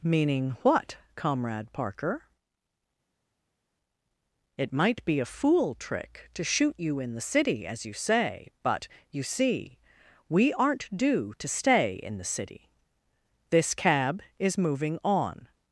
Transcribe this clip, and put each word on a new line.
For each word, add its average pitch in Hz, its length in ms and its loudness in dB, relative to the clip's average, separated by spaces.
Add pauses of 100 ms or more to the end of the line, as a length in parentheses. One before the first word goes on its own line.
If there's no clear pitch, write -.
"Meaning 143 600 2
what, - 340 2 (180)
Comrade 120 580 -2
Parker?" 143 500 -4 (2250)
"It 135 160 -4
might 185 320 0
be 147 160 0
a 120 60 -2
fool 277 480 2
trick - 580 -10
to - 100 -8
shoot 285 360 0
you 151 220 -2
in 123 140 -6
the 117 60 -8
city 170 460 0
as 110 180 -10
you 110 80 -10
say, 113 560 -2 (140)
but, - 260 0 (220)
you 139 120 -6
see, 240 560 -2 (520)
we 214 240 4
aren't 269 420 0
due 175 420 0
to 147 100 -8
stay 143 480 2
in 104 200 -10
the 92 80 -10
city. - 460 -8 (800)
This 165 240 4
cab 147 480 2 (160)
is 190 180 0
moving 156 480 0
on." 170 440 -2 (240)